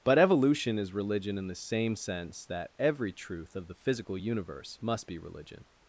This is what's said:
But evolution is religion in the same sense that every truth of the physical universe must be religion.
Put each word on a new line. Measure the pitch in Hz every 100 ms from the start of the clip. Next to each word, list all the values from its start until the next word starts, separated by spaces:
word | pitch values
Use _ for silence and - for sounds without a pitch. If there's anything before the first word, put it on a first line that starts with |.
But | - 139
evolution | 190 175 135 147 123 107
is | 95
religion | 98 101 104 98 98
in | 95
the |
same | 90 - 110 113
sense | 107 - 90 85 - -
that | 87 85 -
every | 143 143 104
truth | - - 87 80 95
of | 87
the | 87
physical | - 120 101 95
universe | 104 113 82 69 - -
must | 113 113 -
be | 85
religion. | 82 80 - - - _